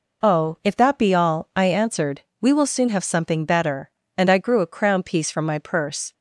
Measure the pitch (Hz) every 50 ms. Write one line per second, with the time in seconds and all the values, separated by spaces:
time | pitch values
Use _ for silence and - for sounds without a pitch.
0 | _ _ _ _ - 214 180 160 160 160 165 _ _ 202 - - 240 277 285 -
1 | 233 196 185 175 175 165 156 160 - _ _ 190 190 185 165 196 220 226 - -
2 | 156 143 139 - _ _ _ _ - 247 285 302 294 269 - - 254 240 208 185
3 | - - - 165 165 - 170 156 156 147 170 170 160 151 139 135 147 _ _ _
4 | _ _ _ - 185 185 190 190 - 240 247 226 175 - - - 220 202 196 185
5 | 185 - - 165 151 - - 165 156 156 151 151 _ - - 170 147 143 147 -
6 | - - _ _